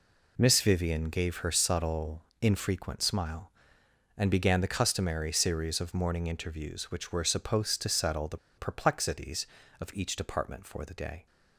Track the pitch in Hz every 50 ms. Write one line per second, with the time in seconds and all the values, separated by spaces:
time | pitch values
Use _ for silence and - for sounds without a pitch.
0 | _ _ _ _ _ _ _ - 120 123 - - - 107 95 85 90 82 80 78
1 | 80 80 80 92 90 87 85 - - 85 80 - - - 90 85 82 80 80 78
2 | 78 78 80 82 _ _ _ _ - 110 101 - - - 95 85 - - 71 -
3 | - - - 101 85 78 80 82 - - _ _ _ _ _ _ _ _ _ _
4 | _ _ _ - 104 98 92 92 90 98 92 92 92 - - - 120 - - -
5 | 95 87 80 80 78 78 82 - - 92 85 80 80 80 80 - 87 85 - 90
6 | 90 87 87 85 85 82 82 - - - 80 78 76 76 - - - - - -
7 | - - - 87 85 - - 98 - - 113 107 110 - - - - - - -
8 | - 80 78 76 76 78 - - _ _ _ _ - - - - - 156 - -
9 | - - - - - - 71 - - - - - - - - - 85 - - 98
10 | 90 - - - 87 - - - - - 67 - - - - - 73 - - -
11 | 80 76 76 82 - _ _ _ _ _ _